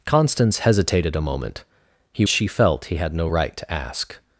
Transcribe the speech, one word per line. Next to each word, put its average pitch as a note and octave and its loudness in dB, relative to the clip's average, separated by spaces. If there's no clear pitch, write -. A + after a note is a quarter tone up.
Constance C#3 2
hesitated F#2 2
a E2 0
moment. C2+ -6
He G#2+ 2
she - 0
felt F2 2
he - -4
had D#2 -4
no E2 -2
right D#2+ -2
to - -10
ask. - -8